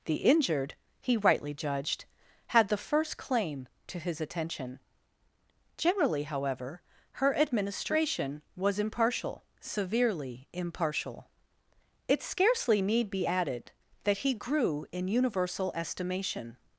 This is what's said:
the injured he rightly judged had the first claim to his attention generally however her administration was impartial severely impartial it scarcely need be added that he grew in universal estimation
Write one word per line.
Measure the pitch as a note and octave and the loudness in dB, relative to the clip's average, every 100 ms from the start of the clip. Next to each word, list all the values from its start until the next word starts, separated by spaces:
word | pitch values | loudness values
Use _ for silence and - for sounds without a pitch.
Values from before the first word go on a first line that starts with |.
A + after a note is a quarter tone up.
the | - D#3 | -2 2
injured | G3+ D#4+ C4 D3 C#3 - _ _ | 6 4 4 0 -2 -8 _ _
he | - A3+ | 0 4
rightly | F#3+ D#3 D3 | 4 4 0
judged | D3 D3+ C#3 C#3 - - _ _ _ - | -4 -2 -2 -2 -6 -8 _ _ _ 2
had | A#3 G3 | 4 4
the | G#3 | 0
first | - D4+ D#4 - | 2 0 0 -8
claim | - B3 F3+ C#3+ B2+ _ - | -2 0 0 -4 -8 _ -10
to | F3+ | -6
his | D#3+ D#3+ | -4 -4
attention | D#3 F3 E3 - B2+ B2+ _ _ _ _ _ _ _ _ _ - | -4 -4 -4 -6 -8 -10 _ _ _ _ _ _ _ _ _ -2
generally | E4 G4+ C4+ D3 | 0 2 2 2
however | D3 C#3+ C#3 C3 C3 F3 _ _ _ | 0 0 0 -2 -6 -10 _ _ _
her | - C#4 | 0 2
administration | - D4+ A#3 G3 - - D#4 D#4 - C#3 D3 _ | 4 2 2 0 -4 0 0 0 -2 -4 -6 _
was | - G3 G3 | -2 0 0
impartial | G#3+ A3 A#3 - C3+ - _ _ | -2 2 0 0 -6 -6 _ _
severely | - - F#3 A3+ B3 F3 C3+ B2 - | -8 -4 -2 2 2 0 -6 -8 -10
impartial | F3+ F3 - D#3+ D3 C3+ A#2 - _ _ _ _ _ _ _ - | -6 -6 0 -2 0 -6 -10 -16 _ _ _ _ _ _ _ 0
it | D4 | 0
scarcely | - - G4 B4 - G#3+ | 0 2 4 4 2 2
need | F#3+ A#3 G#3 | 4 2 0
be | F#3+ | 0
added | D#3 F#3 D#3+ B2 - _ _ - | 0 0 0 -4 -8 _ _ -4
that | - G3 | -2 0
he | C#4 | 0
grew | A3 A#3 D4+ A3 D3 D#3 | -2 -2 2 2 0 -4
in | F3+ F#3 | -4 0
universal | A3+ B3+ G3 F3+ - F#3+ | 2 2 0 -2 -2 -2
estimation | - E3 - F3+ F#3 F#3 - A#2 A#2 _ | -2 -6 -4 -2 -2 -4 -6 -8 -14 _